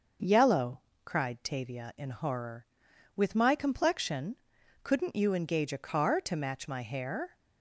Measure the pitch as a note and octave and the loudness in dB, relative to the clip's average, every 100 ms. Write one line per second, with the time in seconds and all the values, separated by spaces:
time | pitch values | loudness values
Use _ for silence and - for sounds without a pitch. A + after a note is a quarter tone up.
0 | _ _ F3+ G#3+ C4 D#3+ B2 - _ _ | _ _ 4 8 8 6 2 -6 _ _
1 | - E3 B2+ A#2+ - C#3 B2 A#2+ A#2 - | -4 -2 -2 -4 -6 -6 -6 -8 -10 -8
2 | C#3 A#2+ D#3 B2 A#2+ A#2 - _ _ _ | -8 -4 -2 -2 -4 -10 -16 _ _ _
3 | _ - G3 A3 A#3+ C#4+ C#4+ B3+ D#4+ - | _ -2 0 4 2 2 0 2 0 0
4 | - C#3+ D#3 B3+ _ _ _ _ - C4+ | -4 -4 -6 -10 _ _ _ _ -2 0
5 | F4+ G#3 G3+ F#3 D#3+ D#3+ D3 C#3 - D#3 | 0 0 0 0 0 0 -2 -6 -4 0
6 | D#3+ E4 - D#3+ C3+ C3+ - C3 G#2+ C3+ | 2 0 -2 -4 -4 -8 -8 -8 -6 -6
7 | B2+ F#3+ F4+ _ _ _ | -6 -6 -8 _ _ _